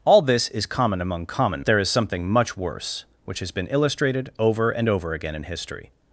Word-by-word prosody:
All 210 +1 +9
this 120 -4 +3
is 105 -2 -3
common 115 -7 0
among 90 -1 -5
common 70 - -1
there 105 - +5
is 100 -1 +1
something 95 -7 0
much 120 0 +2
worse 90 -2 -6 0.2
which - - -7
has 95 -2 -6
been 95 -1 -4
illustrated 140 -1 0
over 110 +1 +3
and 115 -1 -1
over 90 -6 0
again 80 -1 -5
in 75 - -8
history. 85 0 -9
105 Hz, 205 wpm, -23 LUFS, 90-120 Hz, 0.2 s, All